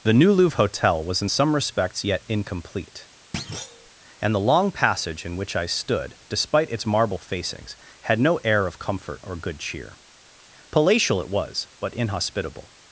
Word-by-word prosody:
The 110 0 +5
New 170 +11 +8
Louvre 180 -6 +4
Hotel 100 -6 +2
was 90 +1 0
in 100 - -1
some 145 +8 +3
respects 100 -9 -1
yet 95 -2 0
incomplete, 105 -6 -7 1.1
and 105 +1 +1
the 100 0 +1
long 195 +3 +5
passage 80 - 0
in 85 +1 -8
which 100 0 -5
I - - -1
stood, - - -2
despite 155 +1 +2
its 115 0 -5
marble 105 -3 +2
facings, 90 +2 -7 0.2
had 115 0 +1
no 160 +7 +4
air 105 -5 +2
of 90 - -7
comfort 95 -2 -7
or - - -10
good - - -8
cheer; - - -8 0.7
palatial 210 +9 +4
it - - -10
was, - - -3
but - - -5
inhospitable. 105 -6 -4
105 Hz, 165 wpm, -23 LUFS, 95-140 Hz, 1.1 s, New